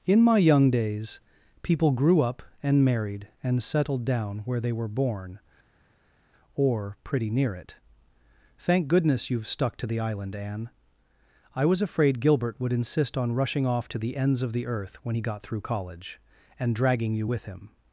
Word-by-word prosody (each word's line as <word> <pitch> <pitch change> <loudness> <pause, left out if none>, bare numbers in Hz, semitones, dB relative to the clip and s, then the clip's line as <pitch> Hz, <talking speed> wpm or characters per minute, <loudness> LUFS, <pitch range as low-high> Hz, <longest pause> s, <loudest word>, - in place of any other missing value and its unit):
"In 210 +5 +7
my 230 -2 +7
young 145 -7 +7
days 110 -2 -2 0.4
people 160 -3 +3
grew 150 +6 +5
up 120 0 -2 0.2
and 140 -1 +5
married 105 -5 0 0.2
and 125 -1 +1
settled 140 +1 0
down 110 -5 -2
where 120 +3 -3
they 120 0 -2
were 115 0 -4
born, 105 -5 -3 1.2
or 110 -7 0
pretty 120 -7 -2
near 125 -2 +1
it. 90 - -15 0.8
Thank 175 -4 +1
goodness 155 -8 +3
you've 115 -4 -3
stuck 125 -5 -1
to - - -5
the 115 0 -3
Island, 100 -3 -4
Anne. 105 +3 -7 0.8
I 130 - -1
was 185 +4 +3
afraid 145 - +2
Gilbert 120 -6 +2
would 125 -1 -2
insist 125 +3 0
on 120 -2 -1
rushing 135 +1 0
off 120 -1 -1
to 120 - -5
the 115 +5 -4
ends 135 -1 +1
of 125 -3 -2
the 120 +1 -3
earth 105 -6 -6
when 115 -1 -2
he 115 - -1
got 105 -2 -5
through 105 +1 -6
college, 90 - -7 0.4
and 120 -2 -1
dragging 115 -2 +1
you 110 0 -2
with 120 0 -3
him." 95 -3 -14
120 Hz, 175 wpm, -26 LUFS, 110-135 Hz, 1.2 s, In